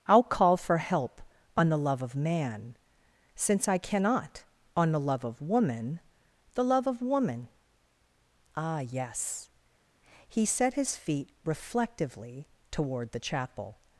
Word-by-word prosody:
I'll 220 +6 +10
call 185 -6 +5
for 175 -1 +2
help 155 - -2 0.3
on 165 0 +6
the 155 - +3
love 140 -3 0
of 130 +1 -7
man, 135 -7 -2 0.6
since 205 -1 +3
I 190 -2 +4
cannot 205 +6 0 0.3
on 170 -1 +4
the 155 - +2
love 135 -3 -1
of 120 +1 -7
woman. 150 - 0 0.6
The 250 - +2
love 260 +1 +3
of 255 -2 -2
woman 245 - 0 1.1
ah 160 0 -2
yes." 125 - -4 0.8
He 225 - +1
set 250 +4 +3
his 280 -2 0
feet 145 -5 -4
reflectively 155 - -4 0.2
toward 130 -7 -3
the 120 - -6
chapel. 125 +2 -5
155 Hz, 135 wpm, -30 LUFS, 130-210 Hz, 1.1 s, I'll